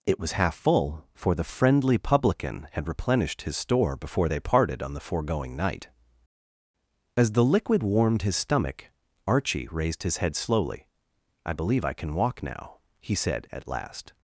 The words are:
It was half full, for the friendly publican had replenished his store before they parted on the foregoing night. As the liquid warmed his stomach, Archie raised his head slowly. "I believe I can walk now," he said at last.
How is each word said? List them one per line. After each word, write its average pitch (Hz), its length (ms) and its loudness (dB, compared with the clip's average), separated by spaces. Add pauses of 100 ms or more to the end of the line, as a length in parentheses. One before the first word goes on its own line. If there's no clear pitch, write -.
It 95 140 2
was 87 140 -4
half 87 220 2
full, 80 580 0
for 90 220 0
the 78 80 -2
friendly 131 540 4
publican 92 720 0
had 76 160 -4
replenished 92 560 -2
his 73 140 -6
store 123 380 0
before 85 340 -2
they 78 120 0
parted 80 420 0
on 67 120 -6
the 76 80 -8
foregoing 76 560 -4
night. 87 320 -4 (1300)
As 117 160 4
the 117 100 6
liquid 175 400 4
warmed 110 380 4
his 95 160 0
stomach, - 540 -2 (360)
Archie 98 440 0
raised 80 320 -2
his 85 140 -2
head 82 200 -2
slowly. 95 500 -2 (580)
"I 85 60 -6
believe 82 340 0
I 69 120 -4
can 78 180 -6
walk 104 300 -2
now," - 380 -10 (200)
he 107 140 -2
said 67 380 -4
at - 160 -10
last. - 420 -10 (180)